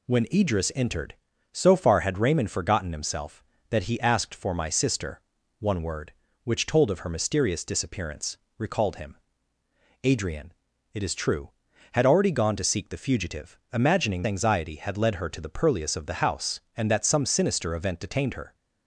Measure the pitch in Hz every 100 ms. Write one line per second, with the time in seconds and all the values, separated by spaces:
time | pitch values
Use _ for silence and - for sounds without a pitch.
0 | - 123 113 185 208 104 87 - 120 85
1 | 71 - _ _ _ - 175 185 123 98
2 | 95 92 120 160 101 98 90 104 90 78
3 | 76 76 76 - _ _ _ 110 107 117
4 | 120 117 - - 101 87 80 - - -
5 | 76 - _ _ _ _ 104 90 82 78
6 | 76 _ _ _ - 113 - 160 123 90
7 | 90 82 - 151 131 85 - 101 95 -
8 | 80 71 - - _ _ 110 - 101 -
9 | 73 - _ _ _ _ _ _ _ _
10 | 131 131 95 76 80 _ _ _ _ 110
11 | 95 - - 82 69 _ _ _ - 120
12 | 127 170 196 131 107 98 92 107 - 90
13 | - 123 85 76 - - _ 117 135 185
14 | 117 90 104 98 110 98 80 78 - 98
15 | 113 87 85 87 78 - 165 101 76 -
16 | 76 85 139 71 - - _ - 110 107
17 | - 151 131 - 170 - 85 82 95 87
18 | - 131 135 - - _ _ _